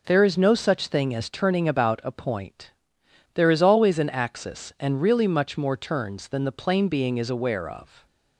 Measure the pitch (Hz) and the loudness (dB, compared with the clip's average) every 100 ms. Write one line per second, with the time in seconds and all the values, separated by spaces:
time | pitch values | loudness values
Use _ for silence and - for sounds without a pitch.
0 | - 185 208 180 190 233 - 185 - 151 | 2 4 4 4 2 4 2 0 0 -2
1 | 135 117 - - 196 180 165 131 117 113 | -2 -4 -8 -2 -2 0 0 2 0 0
2 | 131 - - 107 95 _ - _ _ _ | -6 -8 -6 -6 -8 _ -20 _ _ _
3 | _ _ _ - 165 156 180 220 214 165 | _ _ _ 2 2 6 6 6 4 2
4 | 143 127 120 - 98 - - _ 139 135 | -2 -2 -6 -6 -14 -14 -18 _ -4 0
5 | 185 240 214 160 143 - 139 135 - 151 | 0 2 2 0 -2 -4 -4 -4 -4 -4
6 | 101 98 - 139 135 - - 190 196 147 | -4 -10 -8 -4 -4 -4 -2 0 0 0
7 | 127 120 113 123 123 101 80 57 - - | 0 -2 -2 -2 -2 -4 -6 -12 -18 -20
8 | _ _ _ | _ _ _